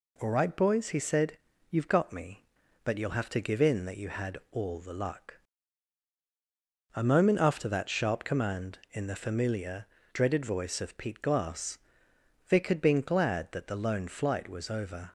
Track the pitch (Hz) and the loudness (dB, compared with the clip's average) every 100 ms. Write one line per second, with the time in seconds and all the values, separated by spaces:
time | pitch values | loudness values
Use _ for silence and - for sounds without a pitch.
0 | _ _ 110 120 170 - 190 220 220 156 | _ _ 0 2 0 2 2 2 0 -4
1 | - 151 156 - _ _ _ 165 - 180 | 0 2 2 -4 _ _ _ -2 4 2
2 | - 90 85 98 _ _ _ _ - 104 | 2 -8 -10 -16 _ _ _ _ -4 -2
3 | 107 117 - 120 101 110 151 110 92 95 | -2 -2 -2 -2 0 4 4 4 -2 -8
4 | 101 - 98 92 _ 123 95 85 90 87 | -8 -6 -6 -8 _ -4 -4 -6 -8 -6
5 | 98 87 - - _ _ _ _ _ _ | -6 -6 -16 -20 _ _ _ _ _ _
6 | _ _ _ _ _ _ _ _ _ - | _ _ _ _ _ _ _ _ _ -2
7 | 120 147 202 208 156 - 117 98 - - | 4 6 6 6 2 2 -2 -2 -2 -2
8 | 110 110 - 143 107 95 92 92 _ 110 | 0 -2 -2 0 0 -2 -6 -12 _ -6
9 | 98 95 110 110 123 110 87 95 - _ | -6 -4 -2 0 0 0 -4 -8 -12 _
10 | _ - 127 151 123 92 90 - 107 - | _ 2 2 2 0 -4 -2 -6 -8 -8
11 | 117 104 147 143 82 82 - - _ _ | -10 -4 0 0 0 -6 -10 -12 _ _
12 | _ _ _ _ _ 180 - 170 156 143 | _ _ _ _ _ 2 4 4 6 4
13 | 135 180 151 87 80 - - 101 110 104 | 2 2 2 0 -4 -10 -6 -2 0 -2
14 | 90 - 143 117 - 90 - 110 98 87 | -4 -2 0 0 -4 -10 -6 -6 -6 -8
15 | 90 | -10